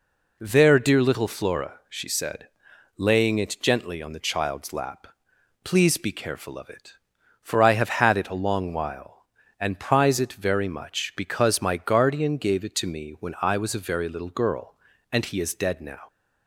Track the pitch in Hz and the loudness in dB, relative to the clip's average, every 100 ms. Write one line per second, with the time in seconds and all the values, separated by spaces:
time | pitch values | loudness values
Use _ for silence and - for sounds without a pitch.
0 | _ _ _ _ 110 131 151 139 131 135 | _ _ _ _ 2 6 8 6 6 4
1 | 127 113 107 - 98 85 69 - _ - | 4 2 -2 -2 -2 -2 -4 -12 _ -14
2 | - - 78 - - _ _ - _ - | -8 -6 -6 -10 -18 _ _ -20 _ -2
3 | 101 113 113 107 98 - - 123 87 85 | 2 4 4 0 -2 -2 0 0 -2 -10
4 | 76 78 - 82 76 69 - 76 65 67 | -10 -8 -6 -4 -4 -4 -8 -8 -8 -12
5 | - _ _ _ _ _ - 185 175 - | -20 _ _ _ _ _ 0 4 4 2
6 | 107 - 87 67 - 65 65 - - - | -4 -8 -10 -10 -12 -14 -16 -20 -20 -20
7 | _ _ _ _ - 117 113 110 120 - | _ _ _ _ -2 4 4 4 0 2
8 | 117 98 90 92 98 98 90 82 76 67 | 4 4 -2 -4 0 0 -2 -4 -6 -8
9 | - _ _ _ _ _ 101 95 - 135 | -18 _ _ _ _ _ -6 -6 2 4
10 | 139 127 127 - 98 101 98 76 85 - | 4 2 -4 -4 -2 0 -2 -6 -10 -8
11 | - - 98 - 117 - 95 90 - 110 | -8 -8 -8 2 2 2 -2 -2 2 4
12 | 131 147 151 147 104 95 107 - 95 80 | 4 2 -2 0 0 0 -2 -6 -4 -6
13 | 76 78 87 80 92 101 107 110 92 85 | -10 -10 -10 -2 0 0 -2 -6 -4 -4
14 | 85 85 87 104 113 67 - _ _ _ | -4 -6 -8 -2 -2 -2 -8 _ _ _
15 | _ 120 - 98 82 - 95 80 73 69 | _ -2 -2 -4 -4 -2 -4 -4 -10 -14
16 | - _ _ _ | -20 _ _ _